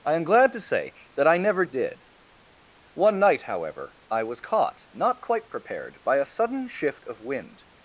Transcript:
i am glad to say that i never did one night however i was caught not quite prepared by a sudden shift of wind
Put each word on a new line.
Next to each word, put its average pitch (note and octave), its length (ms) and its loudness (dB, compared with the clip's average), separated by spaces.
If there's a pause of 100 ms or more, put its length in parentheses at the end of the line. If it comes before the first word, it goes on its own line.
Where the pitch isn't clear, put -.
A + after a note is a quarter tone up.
i D3 80 0
am E3 100 0
glad A#3 300 6
to A#3 60 -8
say D#2 340 -2 (220)
that C#3+ 120 4
i E3 100 6
never F#3 280 0
did B2+ 400 -4 (920)
one G3 260 2
night G3 220 4
however D#2+ 540 -8 (140)
i A2+ 140 0
was A#2 160 -8
caught - 540 -2
not G#3+ 300 -2
quite A#3 280 -2
prepared D#2 520 -10
by B2+ 140 2
a C#3 80 0
sudden B3 420 -2
shift - 400 -6
of A#2 140 -12
wind A#2 460 -10 (180)